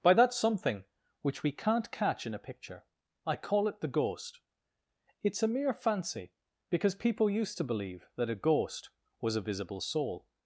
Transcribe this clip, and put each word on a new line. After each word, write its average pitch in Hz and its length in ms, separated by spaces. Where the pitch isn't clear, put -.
By 180 120
that 240 180
something 143 520
which - 220
we 151 80
can't 220 400
catch - 340
in 113 80
a - 60
picture. - 440
I 151 80
call 208 320
it - 140
the 156 60
ghost 123 520
it's 202 220
a 220 40
mere 262 240
fancy, 185 640
because 190 240
people 220 340
used 202 280
to 165 60
believe 101 520
that 117 160
a 113 40
ghost 123 540
was 113 140
a 110 60
visible 98 380
soul." 120 460